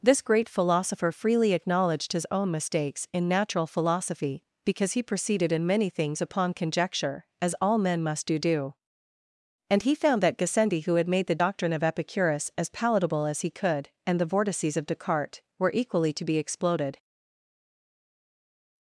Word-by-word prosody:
This 260 +4 +6
great 225 +1 +3
philosopher 180 -1 +1
freely 220 +6 +2
acknowledged 175 -2 +1
his 170 -2 -2
own 195 -1 0
mistakes 155 -2 -2
in 175 -1 -1
natural 180 -3 +1
philosophy, 165 -3 -2 0.2
because 195 -1 0
he 245 0 0
proceeded 200 -4 0
in 165 +1 +1
many 200 +1 +2
things 155 -3 -3
upon 180 +2 -1
conjecture, 170 -4 -2
as 175 0 +1
all 210 +4 +4
men 180 -5 +1
must 155 0 -3
do 160 - +1
do; 150 -3 -1 1.0
and 200 0 +5
he 275 +6 +3
found 295 -7 +3
that 170 -3 +3
Gassendi, 185 -1 +2
who 170 +2 0
had 170 +1 +2
made 185 +1 +2
the 170 -1 +1
doctrine 175 -1 +1
of 160 0 -1
Epicurus 160 -1 0
as 170 -1 -2
palatable 175 -10 +1
as 150 -1 -2
he 175 - -2
could, 155 -6 -2
and 180 -1 +1
the 175 - +2
vortices 175 -4 0
of 155 -2 -2
Descartes, 160 -3 -3 0.2
were 185 - +3
equally 185 -10 0
to 175 - -5
be 160 -2 +1
exploded. 155 -2 -2
175 Hz, 165 wpm, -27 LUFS, 160-195 Hz, 1.0 s, This